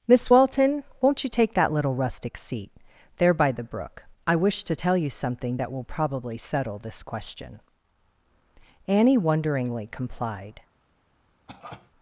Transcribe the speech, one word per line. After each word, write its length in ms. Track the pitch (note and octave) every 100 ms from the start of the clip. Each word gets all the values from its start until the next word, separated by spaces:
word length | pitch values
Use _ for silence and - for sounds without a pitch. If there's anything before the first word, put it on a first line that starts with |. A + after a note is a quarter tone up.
| -
Miss 240 | A#3+ -
Walton, 560 | B3 C4+ - C4+ D4 - -
won't 240 | C4 C#4+
you 60 | B3+
take 240 | - A3+
that 180 | - D#3
little 220 | D3+ C#3
rustic 420 | B2+ B2+ - A#2+ -
seat 340 | - A#2 F#2+ - - _ _ -
there 180 | F3
by 160 | D#3 C#3+
the 140 | A#2+
brook? 400 | A#2 G2+ D2+ - - - -
I 80 | E3+
wish 260 | F#3+ -
to 120 | -
tell 220 | D#3 F3+ F#3
you 120 | D3
something 480 | - B2+ A#2+ B2
that 160 | B2 B2
will 140 | C3
probably 520 | A#2+ - D#3 C3+ A#2+ A#2
settle 420 | - C#3+ B2 G#2
this 220 | A#2 -
question." 600 | - A2 - - B2 A#2 _ _ _ _ _ _ _ _ _ - - _ -
Annie 280 | G3+ A#3+ C4
wonderingly 720 | D#3+ D#3 D#3 C#3 B2 A#2 G#2+
complied 760 | - B2 - A#2 G2 G2+ - _ _ _ _ _ _ _ _ - - - - _ _